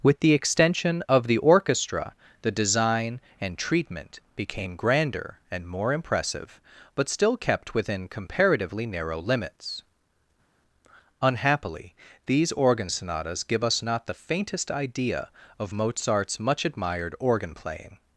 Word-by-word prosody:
With 140 +1 +5
the 155 -1 +7
extension 170 +3 +3
of 130 -2 +4
the 115 -1 +4
orchestra 155 - +4 0.3
the - - 0
design 115 +3 +2 0.2
and 95 -3 -5
treatment 165 - -3 0.2
became 90 -2 -6
grander 130 - 0
and 90 -1 -7
more 100 +9 -1
impressive, 160 +3 -3 0.4
but - - 0
still 225 +4 +2
kept - - -2
within 100 -4 -2
comparatively 100 +3 +1
narrow 80 -5 -5
limits. 120 +4 -3 1.4
Unhappily 130 - +1 0.3
these 150 +6 +3
organ 125 -8 +3
sonatas 85 -1 -4
give 115 0 -1
us 115 -1 +2
not 115 0 -3
the - - -7
faintest 190 +2 -3
idea 130 -3 -3 0.3
of 105 -1 -6
Mozart's 110 -1 -1
much 140 +6 0
admired 90 - -4
organ 115 -10 0
playing. - - -11
115 Hz, 125 wpm, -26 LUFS, 100-140 Hz, 1.4 s, the